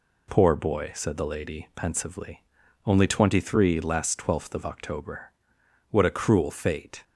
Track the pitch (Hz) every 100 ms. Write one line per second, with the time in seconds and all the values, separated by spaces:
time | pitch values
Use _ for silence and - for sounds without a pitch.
0 | _ _ _ - 90 73 80 76 71 -
1 | - 78 76 76 76 78 - - 85 82
2 | 80 85 85 - _ _ _ _ - 98
3 | 98 - 101 98 - 110 95 82 78 80
4 | - - - 80 - 80 76 - - 76
5 | 73 80 - _ _ _ _ _ _ 107
6 | 90 - - 101 71 - 95 73 - -
7 | _